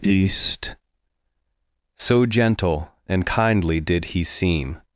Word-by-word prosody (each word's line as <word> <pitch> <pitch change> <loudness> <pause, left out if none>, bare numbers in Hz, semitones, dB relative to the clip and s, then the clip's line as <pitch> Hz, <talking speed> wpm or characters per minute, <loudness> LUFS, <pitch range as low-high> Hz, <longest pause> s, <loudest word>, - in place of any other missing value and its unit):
east 95 -1 +2 1.2
So 120 0 +3
gentle 110 -9 0 0.2
and 95 -1 -2
kindly 100 -8 0
did 85 +1 -2
he 85 +2 -4
seem. 80 -6 -1
95 Hz, 95 wpm, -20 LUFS, 80-110 Hz, 1.2 s, So